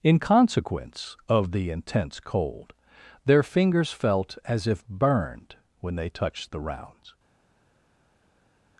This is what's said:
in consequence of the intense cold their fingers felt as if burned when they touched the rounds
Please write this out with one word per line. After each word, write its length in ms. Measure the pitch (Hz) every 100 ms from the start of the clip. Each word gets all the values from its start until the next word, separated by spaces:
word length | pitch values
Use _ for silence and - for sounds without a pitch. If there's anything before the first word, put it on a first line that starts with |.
in 140 | 160 165
consequence 960 | - 220 240 - - 71 60 - - - -
of 220 | 110 92
the 180 | 101 90
intense 500 | 80 - 117 78 -
cold 540 | - 101 73 52 - - _ - - -
their 180 | 135 147
fingers 500 | 135 180 190 170 160
felt 420 | - 113 95 95 -
as 200 | - 117
if 220 | 110 104 -
burned 720 | 95 139 127 80 57 - - _ _
when 160 | 90
they 140 | 85 82
touched 440 | - 82 - -
the 80 | 80
rounds 540 | 76 71 - _ - _ _ _ _ _ _ _ _ _ _ _ _ _ _ _ _